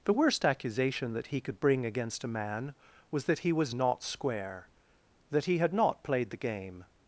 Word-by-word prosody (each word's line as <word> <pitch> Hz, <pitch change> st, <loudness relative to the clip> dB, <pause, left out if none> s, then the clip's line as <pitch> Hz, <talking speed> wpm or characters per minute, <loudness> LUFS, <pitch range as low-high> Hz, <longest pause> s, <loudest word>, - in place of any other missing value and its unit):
The 200 Hz, -, +5 dB
worst 295 Hz, +4 st, +4 dB
accusation 130 Hz, -2 st, +1 dB
that 115 Hz, -, -5 dB
he 140 Hz, -3 st, -3 dB
could -, -, -8 dB
bring 135 Hz, -4 st, +4 dB
against 115 Hz, +1 st, -4 dB
a -, -, -3 dB
man 110 Hz, +4 st, -4 dB, 0.4 s
was 145 Hz, -4 st, -2 dB
that 165 Hz, -3 st, +2 dB
he 175 Hz, -2 st, +2 dB
was 155 Hz, -7 st, +1 dB
not 125 Hz, 0 st, +1 dB
square, 100 Hz, -9 st, -4 dB, 0.6 s
that 150 Hz, 0 st, +2 dB
he 180 Hz, -1 st, +3 dB
had 170 Hz, +1 st, +2 dB
not 220 Hz, +1 st, +3 dB
played 130 Hz, -5 st, 0 dB
the -, -, -8 dB
game. 95 Hz, -7 st, -6 dB
130 Hz, 195 wpm, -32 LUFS, 115-150 Hz, 0.6 s, The